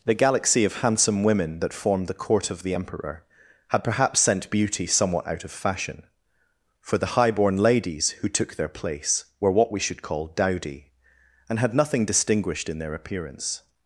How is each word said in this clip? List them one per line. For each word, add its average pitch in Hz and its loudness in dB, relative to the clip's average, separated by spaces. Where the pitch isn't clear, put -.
The 113 2
galaxy 131 4
of 95 0
handsome 110 2
women 90 2
that 85 -2
formed 95 0
the - -6
court - 0
of 90 -8
the 92 -2
Emperor 87 -6
had 120 2
perhaps 123 2
sent 95 0
beauty 104 0
somewhat 90 0
out 80 -4
of - -12
fashion; - -4
for - 0
the - -2
high 120 6
born 101 2
ladies 98 2
who - -2
took - -4
their 76 -4
place - -6
were 98 4
what 107 2
we 98 -4
should - -6
call 78 -4
dowdy, 85 -4
and 113 -2
had 113 0
nothing 139 2
distinguished 98 0
in 80 -6
their 78 -6
appearance. 80 -8